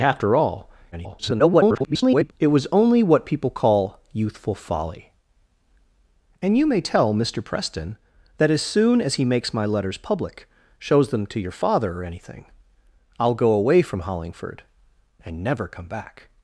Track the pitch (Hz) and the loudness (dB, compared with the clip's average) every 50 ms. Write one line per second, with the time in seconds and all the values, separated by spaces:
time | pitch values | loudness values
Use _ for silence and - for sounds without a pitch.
0 | 127 143 131 - 113 101 113 147 156 104 85 98 - - - - - _ - 85 | 2 2 0 2 0 2 2 2 2 0 -4 -8 -14 -20 -20 -20 -20 _ -14 -14
1 | 87 76 - _ - - 131 107 139 165 190 160 185 214 - - 139 - 147 - | -14 -14 -14 _ -6 -4 0 2 2 4 6 6 4 4 2 0 -2 -4 -2 0
2 | 254 262 254 - 165 - - _ 160 147 147 143 139 - - 196 226 233 240 240 | 2 2 2 2 2 0 -2 _ 0 2 2 2 0 2 2 2 4 4 4 4
3 | 226 180 156 127 - - 151 143 - 127 - - - 117 107 101 95 101 - _ | 4 4 4 2 2 -2 -6 -4 -4 -6 -4 0 2 2 4 2 2 -2 -8 _
4 | _ _ - 107 110 107 - - - 117 98 - - - 90 78 80 82 - - | _ _ -6 -4 -4 -4 -6 -6 -6 -6 -6 -6 -6 -6 -4 -4 -4 -8 -10 -14
5 | - _ _ _ _ _ _ _ _ _ _ _ _ _ _ _ _ _ _ _ | -20 _ _ _ _ _ _ _ _ _ _ _ _ _ _ _ _ _ _ _
6 | _ _ _ _ _ _ _ _ - 190 214 254 302 311 254 185 - - - 196 | _ _ _ _ _ _ _ _ -2 0 2 2 2 2 0 0 -2 0 2 2
7 | 135 110 107 107 117 - - 117 107 - - - 95 - - - 80 90 110 _ | 2 4 2 0 -2 -2 -4 -8 -8 -6 -6 -6 -6 -8 -8 -10 -10 -10 -12 _
8 | _ _ _ _ _ _ _ - 156 156 156 151 - - - 208 220 233 240 240 | _ _ _ _ _ _ _ 0 2 2 2 0 -2 -2 0 2 4 4 4 2
9 | - 139 - - 135 123 123 120 - - - 117 104 104 107 104 95 95 92 - | 0 -2 -2 -2 0 0 0 -2 -2 -4 -4 -2 -2 0 -2 -2 -2 -4 -8 -10
10 | - - 214 170 110 82 - - - _ _ _ _ _ _ _ - - 151 143 | -4 -4 -4 -4 -4 -10 -10 -18 -20 _ _ _ _ _ _ _ -2 2 2 2
11 | 139 - - 110 101 - - 117 92 90 - - - 214 220 165 113 92 85 90 | 4 2 -2 -4 -4 -4 -6 -6 -6 -6 -6 -4 -2 0 0 0 -2 -4 -6 -8
12 | 90 87 85 85 - - - - 76 _ - _ _ _ _ _ _ _ _ _ | -10 -10 -12 -14 -14 -18 -20 -20 -20 _ -20 _ _ _ _ _ _ _ _ _
13 | _ _ _ - 120 120 120 110 127 113 110 104 101 127 165 180 156 - - 95 | _ _ _ 0 0 0 2 2 2 2 4 2 2 4 4 2 2 2 -6 -8
14 | 80 98 95 85 82 87 - - - 90 - - - _ _ _ _ _ _ _ | -6 -6 -6 -6 -8 -10 -12 -12 -12 -12 -12 -14 -20 _ _ _ _ _ _ _
15 | _ _ _ _ - 90 80 82 90 120 143 110 101 82 - - 90 87 104 110 | _ _ _ _ -14 -12 -10 -6 -4 -4 -4 -4 -6 -10 -10 -16 -14 -12 -12 -12
16 | - - _ - - _ _ _ | -12 -14 _ -20 -20 _ _ _